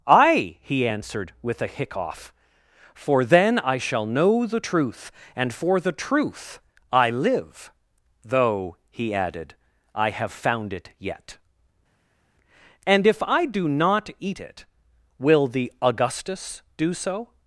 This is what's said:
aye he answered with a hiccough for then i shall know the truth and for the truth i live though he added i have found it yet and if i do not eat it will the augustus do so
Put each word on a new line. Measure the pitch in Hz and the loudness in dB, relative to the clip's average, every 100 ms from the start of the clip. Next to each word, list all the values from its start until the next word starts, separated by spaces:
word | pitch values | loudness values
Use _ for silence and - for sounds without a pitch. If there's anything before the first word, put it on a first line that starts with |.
| - | 8
aye | 175 302 302 95 - | 8 8 4 -2 -10
he | - 135 120 | -4 0 0
answered | 107 - 107 92 _ | -2 -6 -8 -8 _
with | 120 117 | -6 -4
a | 113 | -6
hiccough | - 123 98 82 - - _ _ _ _ _ - | -6 -8 -6 -8 -10 -18 _ _ _ _ _ -20
for | - - 135 | -12 2 2
then | 120 175 208 240 | 6 6 6 0
i | 131 131 | -2 -2
shall | - 120 107 | -2 -4 -2
know | 123 180 233 233 | 2 2 2 0
the | 226 | -4
truth | - 175 131 - - - - | -2 -2 -2 -6 -20 -20 -14
and | - 123 | -6 -6
for | - 170 185 | -2 0 0
the | 180 | -2
truth | 156 - 294 214 - - - _ _ _ | -6 -2 -2 -2 -8 -18 -20 _ _ _
i | 127 120 | 2 2
live | 120 151 214 80 - - _ _ _ _ _ | 0 0 -2 -6 -20 -20 _ _ _ _ _
though | 110 131 120 101 92 - _ | -2 2 2 0 -6 -12 _
he | - 113 | -8 -4
added | 98 90 85 78 - _ _ _ | -2 -4 -6 -14 -18 _ _ _
i | - 107 | -2 -2
have | 104 113 | -2 -8
found | - - 117 104 | -4 -2 -2 -6
it | 92 - _ | -10 -14 _
yet | 98 82 - - _ _ _ _ _ _ _ _ _ _ _ _ - _ - | -10 -10 -16 -20 _ _ _ _ _ _ _ _ _ _ _ _ -20 _ 2
and | 196 202 | 4 4
if | 208 | 2
i | 196 285 330 | 0 0 0
do | 202 165 | -2 -2
not | 143 175 208 208 - | 2 2 0 -4 -10
eat | 190 180 | -10 -10
it | 87 - - _ _ _ _ _ | -14 -18 -20 _ _ _ _ _
will | 135 156 139 | 4 4 4
the | 127 123 _ | -2 -4 _
augustus | 127 113 120 - - 190 - - _ - | 0 2 -2 -2 -10 -10 -12 -18 _ -4
do | 160 | -4
so | 175 196 196 233 _ | -2 -6 -6 -10 _